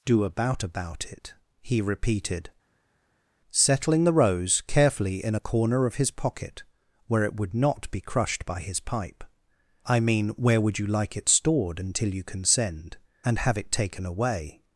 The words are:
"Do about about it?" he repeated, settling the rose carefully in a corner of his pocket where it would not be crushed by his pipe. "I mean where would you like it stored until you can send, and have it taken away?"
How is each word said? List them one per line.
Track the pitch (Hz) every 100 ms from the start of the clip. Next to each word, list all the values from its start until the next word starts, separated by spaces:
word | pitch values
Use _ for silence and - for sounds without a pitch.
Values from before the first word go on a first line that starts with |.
"Do | - 113
about | 98 - - -
about | 92 92 87 82 -
it?" | - - - _ _
he | - 120
repeated, | 101 98 123 107 - 87 - _ _ _ _ _ _ _ _ _ _
settling | - - 139 - 156
the | 170
rose | 160 110 90 90 -
carefully | - 147 143 - 98 95
in | 110
a | 107 -
corner | 117 113 127 127
of | -
his | 135
pocket | - 127 - - - - _ _ _ -
where | 113
it | 104 107
would | 101
not | 113 143 - -
be | 95
crushed | - 127 101 - -
by | 87
his | 80 90
pipe. | - 117 87 _ - _ _ _ _ _
"I | - 123
mean | 113 110 107
where | 107 123 113
would | 107 101
you | 104
like | 107 104 104
it | -
stored | - 156 156 90 85
until | 95 - 107
you | 95
can | - 98 92
send, | - 107 78 82 - _ _
and | 123 113
have | 131 107
it | -
taken | - 101 -
away?" | 92 90 123 98 73 - _